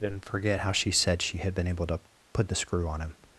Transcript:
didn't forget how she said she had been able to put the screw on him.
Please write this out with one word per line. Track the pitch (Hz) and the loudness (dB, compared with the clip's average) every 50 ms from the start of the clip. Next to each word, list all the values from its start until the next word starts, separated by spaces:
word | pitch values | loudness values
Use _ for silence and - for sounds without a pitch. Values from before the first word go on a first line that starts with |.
didn't | 104 101 98 98 - | -2 -4 -4 -6 -6
forget | - - 101 98 107 101 92 | -4 -4 0 2 2 2 2
how | - 101 | 2 0
she | 95 - - 101 | 0 2 2 2
said | 90 - - 95 87 85 | 2 4 4 4 2 2
she | - - - | 0 -4 -4
had | 90 87 98 92 | -2 -2 -2 0
been | 92 87 | 0 0
able | 90 87 87 87 | 0 0 0 0
to | 82 82 80 - - _ _ _ _ - | -2 -2 -4 -4 -14 _ _ _ _ 0
put | - 104 | 0 0
the | 90 98 | 2 0
screw | - - - - 90 87 | -4 -2 -2 -2 -2 -2
on | 80 78 78 | -2 -4 -4
him. | 80 78 - - - - _ | -6 -8 -10 -14 -20 -20 _